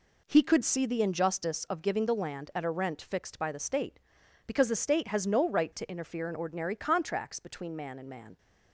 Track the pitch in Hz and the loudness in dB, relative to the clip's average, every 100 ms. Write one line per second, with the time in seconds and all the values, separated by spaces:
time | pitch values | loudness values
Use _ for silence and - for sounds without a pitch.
0 | _ _ _ 294 - 320 - 262 254 240 | _ _ _ 6 8 4 4 0 0 2
1 | 202 175 185 - 165 156 - 165 196 202 | 2 4 2 2 -2 -4 -6 -2 0 0
2 | 220 226 160 139 147 180 165 165 185 151 | 2 0 -2 -6 -6 -2 -2 0 -2 -2
3 | - 190 - - 160 143 - 285 - _ | -6 -6 -6 -6 -4 -4 -4 -2 -2 _
4 | _ _ _ _ - 220 233 226 - 311 | _ _ _ _ -4 2 2 2 2 0
5 | - 208 190 214 330 196 165 - - 175 | 2 -2 2 2 4 2 0 -4 -8 -8
6 | 165 165 165 160 165 165 165 214 - 349 | -6 -6 -4 -4 -6 -4 -4 -4 0 0
7 | - 131 - - - - 175 160 143 131 | 2 -4 -6 -14 -14 -10 -8 -8 -8 -10
8 | 135 127 110 - _ _ _ | -12 -12 -14 -20 _ _ _